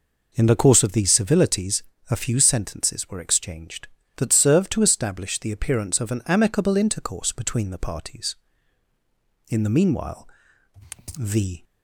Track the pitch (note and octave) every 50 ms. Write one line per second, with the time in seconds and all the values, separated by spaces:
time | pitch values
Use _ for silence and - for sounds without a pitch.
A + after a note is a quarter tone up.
0 | _ _ _ _ _ _ _ - A2+ A2+ A#2 - - C#3 A#2+ - - G#2 - A2
1 | G2+ F#2+ - - G2+ F#2 D3+ F#3 D#3 - - G#2 F2+ F#2+ G2+ - - - _ _
2 | _ - A#2 - - - A#2 C3+ - - - A#2 F#2+ - - - - - - -
3 | - _ G2 F2+ D#2+ - - - - - F2 D#2+ E2 E2+ - - - - - _
4 | _ _ _ - C#3 - - - - - C#3+ F3 G3 - - A3 G#3+ G3 - _
5 | B2+ G#2+ F#2 F#2+ G2 - - - - A2 G#2+ - - - C#3 A2+ G#2 F#2 - -
6 | A#2+ G#2+ B2 B2 - - E3+ G#3 A3+ G3+ - - F#3 G3+ G3 G3 G#3+ G#3+ - -
7 | - - - - - - - - A#2 - - B2 G#2 F#2+ F#2 F2+ - - E2 D#2+
8 | - - - - - - - _ _ _ _ _ _ _ _ _ _ _ _ _
9 | _ _ _ _ _ _ _ _ _ _ A#2+ A2 G#2+ G#2+ A2 D3+ G3+ F#3 B2+ D#2
10 | C#2+ D2 - - - - _ _ _ _ _ _ _ _ _ - - - - -
11 | _ - - - A#2 G2+ G#2 A2+ G2+ F#2 F2+ E2 - _ _ _